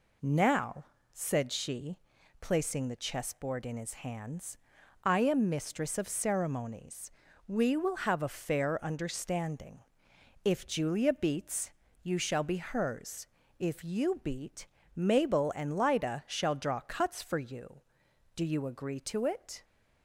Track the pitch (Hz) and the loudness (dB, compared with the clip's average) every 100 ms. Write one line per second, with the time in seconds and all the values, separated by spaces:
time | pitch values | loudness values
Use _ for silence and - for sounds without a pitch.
0 | _ _ 139 151 214 262 117 - - _ | _ _ 2 4 6 4 0 -8 -16 _
1 | _ - - 160 127 - - 127 143 180 | _ -10 0 2 2 -4 -4 -4 -6 -10
2 | _ _ _ _ - 165 - 143 131 120 | _ _ _ _ 0 0 2 -2 -2 -4
3 | - 131 - - 135 127 120 117 113 - | -4 -4 -6 -6 -4 -4 -4 -6 -8 -8
4 | 127 113 107 165 - - _ - - _ | -8 -8 -8 -8 -10 -14 _ -20 -20 _
5 | 196 185 254 294 202 151 - - 156 - | 2 4 4 4 4 2 -2 -4 -2 -2
6 | 196 - 220 196 170 131 117 110 - - | -4 -2 2 2 2 -2 -4 -10 -14 -16
7 | - - _ - - 202 240 294 370 370 | -16 -18 _ -20 -4 2 4 4 0 0
8 | 220 170 147 - - 147 139 160 156 156 | 0 2 0 -4 0 2 2 0 -2 -2
9 | 170 - - 175 165 151 - - - _ | -4 -4 -2 -2 0 -6 -10 -16 -20 _
10 | _ - - - 202 180 - - 156 185 | _ -20 -20 -2 2 2 0 0 2 4
11 | 269 277 165 143 - - - _ _ _ | 2 4 0 0 -4 -6 -6 _ _ _
12 | 180 180 - 156 151 180 - 247 156 120 | -2 0 2 0 0 -2 -2 0 0 -2
13 | - - - _ _ _ 170 151 165 190 | -10 -12 -14 _ _ _ -2 -2 -4 0
14 | 311 381 - 127 147 - - _ _ - | 2 0 -4 -6 -8 -12 -18 _ _ 0
15 | 185 240 302 165 147 - 147 160 262 254 | 6 6 6 4 2 0 -2 2 4 4
16 | 127 120 - - 165 143 147 120 - - | 0 -4 -6 0 0 2 0 -2 -4 -2
17 | 349 - - 160 120 127 - 143 _ _ | -2 -2 -4 -4 -2 -10 -12 -18 _ _
18 | _ _ _ - 165 151 135 120 139 135 | _ _ _ -4 0 0 0 -4 -6 -4
19 | - 214 254 403 - - _ _ _ _ | -2 0 0 0 -8 -16 _ _ _ _